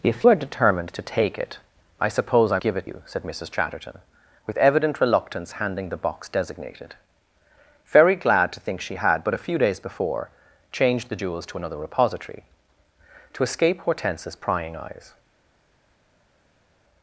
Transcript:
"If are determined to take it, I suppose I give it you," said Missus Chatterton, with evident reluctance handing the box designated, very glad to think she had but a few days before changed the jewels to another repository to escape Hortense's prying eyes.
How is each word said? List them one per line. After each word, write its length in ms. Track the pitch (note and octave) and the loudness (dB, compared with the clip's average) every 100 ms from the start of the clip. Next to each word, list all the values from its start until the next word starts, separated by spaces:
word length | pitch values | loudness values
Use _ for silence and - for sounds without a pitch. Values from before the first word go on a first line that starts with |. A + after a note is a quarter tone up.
"If 220 | G#2+ A2+ A#3+ | 0 6 6
are 80 | |
determined 580 | F#3+ C#3 - A#2 F2+ F2 | 6 0 2 4 4 -4
to 200 | - - | -10 -4
take 240 | - G#2 - | 0 0 0
it, 200 | - - _ _ _ _ | -8 -8 _ _ _ _
I 80 | G#2+ | 0
suppose 420 | - - A#2+ A2 | 0 2 4 4
I 80 | F#2+ | 2
give 180 | A2 F#2 | 0 -2
it 100 | |
you," 180 | F2+ - - | -6 -14 -10
said 180 | F#2 | -8
Missus 240 | F2 E2 D#2+ | -8 -10 -6
Chatterton, 520 | - D2+ - - - _ _ _ _ - | -2 -4 -4 -14 -18 _ _ _ _ -8
with 120 | G#2 | 4
evident 420 | C3+ D3 D3+ C#3 | 4 4 0 2
reluctance 520 | B2+ G#2 - F#2+ F2 | 2 2 0 -10 -10
handing 360 | - G#2 F#2+ F#2 | -6 -4 -4 -6
the 80 | E2+ | -4
box 320 | E2 D#2+ - | -4 -6 -4
designated, 680 | G2 F2 - B1 - - - _ _ _ _ _ _ _ _ _ | -4 -4 -8 -12 -12 -18 -18 _ _ _ _ _ _ _ _ _
very 280 | D3 E3+ F#3+ | 6 6 4
glad 360 | C3 G2 F2+ | 2 4 2
to 80 | - | -2
think 220 | - F#2 | -8 -8
she 140 | - F#2 | -8 -2
had 280 | G#2 D#2+ | 0 2
but 100 | - | 0
a 100 | G#2+ | -4
few 140 | - E3+ | -4 0
days 220 | A2+ F#2+ | 2 0
before 500 | F#2+ - F2 A#1+ - _ _ _ _ | -10 -4 -4 -4 -8 _ _ _ _
changed 380 | - B2+ B2 - | 0 2 2 -4
the 120 | G2+ | -6
jewels 280 | F#2+ E2+ - | -4 -6 -8
to 100 | F#2+ | -10
another 200 | E2+ D2+ | -8 -8
repository 640 | D#2 - A#2+ F2+ - - _ _ _ _ _ _ _ - - | -6 0 0 0 -12 -16 _ _ _ _ _ _ _ -20 -20
to 100 | - | -2
escape 380 | B2+ - E3 F#3 | -2 2 0 2
Hortense's 540 | - - G2+ E2 F2 - | -2 -2 -2 -4 -10 -8
prying 400 | - F2+ E2 E2 | -2 -2 -4 -10
eyes. 380 | - - - _ _ _ _ _ _ _ _ _ _ _ _ _ _ _ _ _ _ _ | -12 -16 -20 _ _ _ _ _ _ _ _ _ _ _ _ _ _ _ _ _ _ _